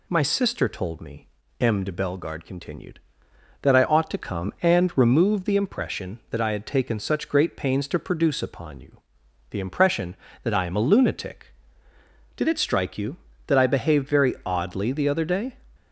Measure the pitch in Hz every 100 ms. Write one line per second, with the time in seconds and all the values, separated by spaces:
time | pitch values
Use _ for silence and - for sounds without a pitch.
0 | _ 170 139 - 247 - 117 - 87 80
1 | 78 71 _ _ _ _ 120 104 95 87
2 | 95 92 80 80 - 90 - 73 50 -
3 | _ _ _ _ _ _ 139 131 - 156
4 | 156 - - 85 90 - 170 175 180 -
5 | 117 135 196 214 185 196 196 - 82 -
6 | 92 113 _ 110 110 107 - 135 127 107
7 | - 151 - 143 170 - 135 135 139 180
8 | - 160 160 143 - - 82 71 64 -
9 | _ _ _ _ _ 104 95 - 185 -
10 | 87 - - - 117 101 90 95 120 226
11 | 233 127 - - - - _ _ _ _
12 | _ _ _ - 247 330 - 101 92 -
13 | 104 170 - - - 135 131 131 151 147
14 | 131 143 135 - 92 90 90 95 107 143
15 | 143 143 160 185 247 - - - _